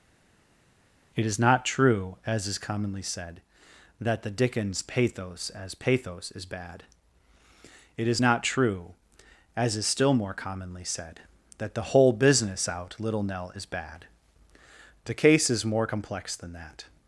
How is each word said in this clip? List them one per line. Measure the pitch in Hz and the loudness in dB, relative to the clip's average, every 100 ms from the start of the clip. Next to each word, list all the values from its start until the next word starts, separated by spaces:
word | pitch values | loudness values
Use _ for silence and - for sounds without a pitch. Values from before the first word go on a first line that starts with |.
| _ _ _ _ _ _ _ _ _ _ _ | _ _ _ _ _ _ _ _ _ _ _
It | - | -2
is | 110 101 | -2 2
not | 120 127 | 4 4
true, | - - 131 107 92 95 | 2 4 4 4 -2 -8
as | - 113 98 | -4 -4 -4
is | 98 | -6
commonly | - 107 104 95 | -6 -4 -4 -6
said, | 90 - 87 82 _ _ - - - _ | -8 -8 -10 -14 _ _ -20 -20 -20 _
that | 107 110 | -2 -2
the | 113 | -4
Dickens | 98 123 120 101 92 | 0 0 2 -2 -4
pathos | - - 120 - 92 85 - | -2 0 0 0 -14 -12 -12
as | - 90 | -12 -14
pathos | - - 127 95 87 - | -4 0 0 -2 -12 -12
is | - | -14
bad. | 90 92 87 87 - _ _ _ _ _ _ _ - - _ - | -10 -10 -10 -14 -20 _ _ _ _ _ _ _ -20 -20 _ -2
It | 113 | 0
is | 117 | 4
not | 123 117 | 4 4
true, | - - 123 95 87 - _ _ - - _ - | 0 2 2 2 -8 -20 _ _ -20 -20 _ -2
as | 120 | -2
is | 107 | 0
still | 101 - 139 | -4 2 4
more | 131 101 | 4 0
commonly | 95 95 95 90 90 | -6 -8 -8 -10 -12
said, | 87 - 80 80 - _ _ - | -10 -10 -10 -16 -20 _ _ -10
that | 107 | -8
the | - - | -6 4
whole | 139 131 | 6 8
business | 107 131 131 107 92 - | 8 6 6 0 -4 -6
out | 87 90 - | -6 -10 -6
Little | 110 107 | -4 -2
Nell | 98 92 90 | -2 -4 -8
is | 98 | -12
bad. | - 90 78 82 - _ _ _ _ - - - - _ | -10 -10 -10 -16 -20 _ _ _ _ -20 -20 -20 -20 _
The | - | -10
case | 113 151 156 - | 4 6 6 2
is | 113 | 0
more | 110 110 | 0 -2
complex | 117 107 101 98 - | -2 -4 -6 -10 -8
than | - 87 | -12 -12
that. | 85 82 - - _ | -14 -16 -18 -20 _